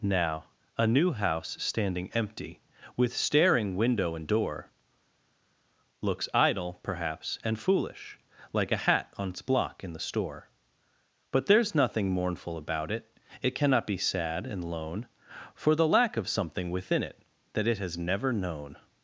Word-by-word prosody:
Now, 85 -5 +1 0.3
a 115 - +5
new 140 +11 +5
house 80 - -2
standing 95 -4 -1
empty, 110 -2 -4 0.3
with 125 0 +2
staring 135 - +4
window 100 -6 +1
and 80 -1 -8
door, 105 -8 -1 1.3
Looks - - -1
idle, 90 0 +3
perhaps, 85 -5 -4
and 110 -1 0
foolish, 190 +10 -1 0.3
like - - 0
a - - +1
hat - - +3
on 100 -1 -3
its 90 - -7
block 130 -6 0
in 85 - -7
the 80 - -10
store. - - -4 0.8
But 135 +1 +1
there's 210 -3 +6
nothing 110 -8 +2
mournful 90 -2 -2
about 80 0 -4
it; - - -5 0.2
it 125 +1 0
cannot 140 -2 +3
be 100 -3 -1
sad 85 -1 -1
and 90 -4 -5
lone 85 +6 -5 0.5
For 155 0 +3
the 165 0 +5
lack 240 +8 +4
of - - -1
something 90 -3 -2
within 90 +1 0
it - - -13 0.3
that 110 +2 +1
it 115 -3 +2
has 90 -4 -4
never 95 +9 0
known. 80 -9 -4
95 Hz, 155 wpm, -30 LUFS, 85-120 Hz, 1.3 s, there's